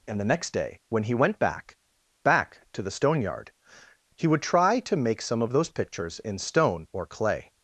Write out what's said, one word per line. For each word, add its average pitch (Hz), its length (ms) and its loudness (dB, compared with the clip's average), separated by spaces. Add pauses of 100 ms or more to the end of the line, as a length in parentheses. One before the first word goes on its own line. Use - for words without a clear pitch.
And 107 120 -4
the 101 60 -2
next 151 260 0
day, 78 280 -4 (100)
when 110 140 0
he 113 100 -2
went 151 240 2
back 82 400 -4 (460)
back - 500 2
to - 80 -6
the 95 100 -6
stone 147 300 0
yard, 73 300 -6 (640)
he - 120 -2
would 151 140 4
try 190 380 4
to 208 180 -2
make 117 240 0
some 117 220 -2
of 117 100 -2
those 151 180 2
pictures - 500 -6
in 101 180 -6
stone 95 560 0
or 87 120 -6
clay. 98 460 -4 (120)